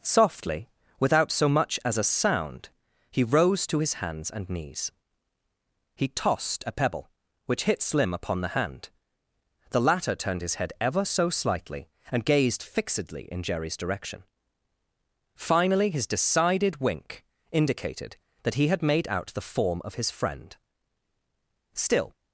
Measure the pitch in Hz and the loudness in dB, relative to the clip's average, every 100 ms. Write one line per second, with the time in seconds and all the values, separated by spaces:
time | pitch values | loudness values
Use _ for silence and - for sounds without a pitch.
0 | - - 214 - 87 78 113 _ _ _ | 2 4 4 2 -6 -6 -8 _ _ _
1 | 135 156 156 - 147 147 - - 127 110 | 4 4 2 2 4 4 2 -2 0 0
2 | 104 - 214 123 76 64 - _ _ _ | 0 0 2 0 -2 -10 -16 _ _ _
3 | _ - 117 147 175 196 - 151 156 - | _ 0 4 6 6 4 0 0 0 -2
4 | 87 78 78 107 92 90 73 65 - _ | -6 -6 -6 -6 -4 -4 -6 -8 -8 _
5 | _ _ _ _ _ _ _ _ _ - | _ _ _ _ _ _ _ _ _ -6
6 | 139 - 208 127 - - 117 - 135 78 | -4 0 0 0 -4 -6 -8 -2 -2 -2
7 | - _ _ _ - 123 - 208 - 147 | -12 _ _ _ -4 -2 0 -2 0 0
8 | 104 87 - 92 90 - 95 65 - _ | 0 -2 -4 -2 -2 -2 -4 -8 -18 _
9 | _ _ _ _ _ _ _ 123 123 180 | _ _ _ _ _ _ _ 2 4 2
10 | - 95 - 90 87 - 90 - 123 170 | -2 -2 -2 -2 -4 -4 -4 -2 -2 0
11 | 196 - 175 - 123 87 - 71 71 _ | -2 0 0 0 0 -2 -4 -10 -10 _
12 | - 123 - 147 127 - - - - - | -4 -2 4 4 4 0 -4 -4 -2 -6
13 | 85 76 50 90 87 82 80 - 90 98 | -6 -10 -6 -6 -2 -2 -4 -4 -4 -4
14 | - 95 - _ _ _ _ _ _ _ | -6 -12 -16 _ _ _ _ _ _ _
15 | _ _ _ _ - 165 185 190 208 151 | _ _ _ _ 2 4 4 2 2 0
16 | - 104 - - 170 185 196 147 127 82 | -2 -2 0 2 2 2 0 2 -2 -2
17 | - - _ _ _ 160 151 - 80 - | -10 -20 _ _ _ 2 2 0 -4 -8
18 | 55 - _ _ 117 127 147 185 151 156 | -12 -14 _ _ -4 2 2 2 2 0
19 | - 95 - - - - 95 87 101 - | 0 -4 -4 -8 -4 0 0 0 -6 -6
20 | 117 - 101 67 92 - _ _ _ _ | -6 -2 -4 -4 -14 -20 _ _ _ _
21 | _ _ _ _ _ _ _ - - 196 | _ _ _ _ _ _ _ -8 0 0
22 | 76 _ _ | 0 _ _